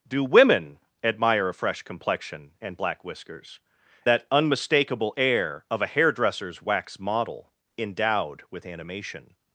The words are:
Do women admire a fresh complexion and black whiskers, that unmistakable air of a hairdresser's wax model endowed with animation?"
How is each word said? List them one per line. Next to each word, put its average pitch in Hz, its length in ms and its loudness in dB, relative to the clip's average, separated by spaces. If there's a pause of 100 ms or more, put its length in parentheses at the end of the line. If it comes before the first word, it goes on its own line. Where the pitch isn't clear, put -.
Do 139 160 -2
women 131 560 6 (240)
admire 110 460 2
a 87 40 -4
fresh 95 300 -4
complexion 82 800 -8
and 95 160 -10
black 87 280 -6
whiskers, - 560 -14 (480)
that 117 240 2
unmistakable 135 880 2
air 104 520 0
of 110 120 -2
a 101 60 0
hairdresser's 113 720 0
wax 98 380 -2
model 98 520 -6 (260)
endowed 104 720 -2
with 90 140 -12
animation?" 87 720 -12 (200)